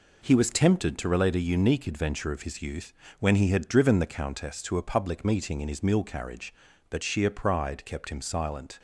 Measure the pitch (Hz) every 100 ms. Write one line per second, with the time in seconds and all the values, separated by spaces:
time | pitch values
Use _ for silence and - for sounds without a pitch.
0 | _ _ - 123 117 - 160 185 82 71
1 | 87 90 95 90 85 90 101 143 - 76
2 | 78 73 78 73 80 - 73 73 - _
3 | - - 98 101 95 95 80 120 135 98
4 | 80 - 71 67 76 - - 90 - 113
5 | 92 82 101 107 - 73 73 73 95 107
6 | - 71 62 62 - _ - _ _ 78
7 | - 107 101 - 104 87 69 71 - 80
8 | - 73 - 85 78 71 65 -